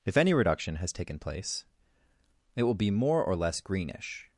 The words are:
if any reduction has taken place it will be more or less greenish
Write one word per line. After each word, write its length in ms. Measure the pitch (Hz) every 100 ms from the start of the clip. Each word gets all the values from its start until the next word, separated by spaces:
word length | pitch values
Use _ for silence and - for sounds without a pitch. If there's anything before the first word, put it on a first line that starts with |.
if 120 | - 135
any 160 | 175
reduction 440 | 160 92 76 - 78
has 140 | 90
taken 280 | - 87 76
place 460 | - 85 - - - _ _ _ _ _ _ _ _
it 80 | -
will 100 | 117
be 180 | 101 104
more 320 | 101 135 160
or 120 | -
less 260 | 90 85 -
greenish 680 | - 95 82 - - - -